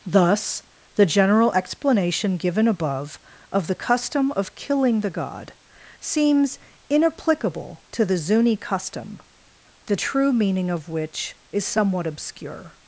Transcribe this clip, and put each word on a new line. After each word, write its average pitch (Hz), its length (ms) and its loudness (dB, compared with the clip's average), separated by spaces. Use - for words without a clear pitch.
Thus 180 580 2
the 208 100 6
general 202 480 2
explanation 202 840 -2
given 185 300 0
above 147 520 -2
of 190 160 0
the 185 80 -2
custom 269 580 0
of - 220 -4
killing 262 460 0
the 202 100 -2
god 135 420 -8
seems 294 600 2
inapplicable 294 1000 0
to 220 140 0
the 180 120 2
Zuni 214 400 2
custom, 110 640 -8
the 202 100 2
true 269 380 0
meaning 190 380 2
of 170 180 -4
which 160 480 -6
is 196 120 -2
somewhat 185 420 0
obscure. 156 720 -10